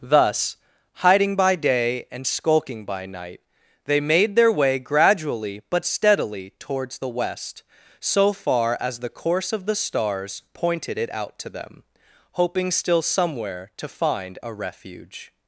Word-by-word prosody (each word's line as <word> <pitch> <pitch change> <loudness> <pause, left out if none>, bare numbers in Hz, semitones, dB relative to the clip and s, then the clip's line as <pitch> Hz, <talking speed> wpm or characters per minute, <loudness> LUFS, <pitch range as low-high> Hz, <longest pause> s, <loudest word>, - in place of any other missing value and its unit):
Thus, - - +3 0.4
hiding 200 +2 +5
by 190 -1 +4
day 125 -6 0
and 125 +2 -10
skulking 135 -7 0
by 95 -2 -6
night, 90 -2 -12 0.4
they 145 +1 +3
made 170 +8 +3
their 230 -1 +7
way 135 -8 +2
gradually 130 - +2
but 175 0 0
steadily 105 - +1
towards 130 -2 -6
the 130 - -6
west, 120 0 -5 0.4
so 200 +1 +3
far 120 -10 0
as 125 -2 -4
the 120 0 -6
course 180 - -2
of 205 -3 -4
the 215 - +1
stars 100 - -3
pointed 170 - -3
it 460 +1 -3
out - - -7
to - - -8
them, - - -13 0.5
hoping 185 +1 0
still 170 -1 +2
somewhere 110 - -2
to - - -8
find 95 -1 -3
a 115 -1 -8
refuge. 105 - -11
145 Hz, 145 wpm, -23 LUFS, 115-185 Hz, 0.5 s, their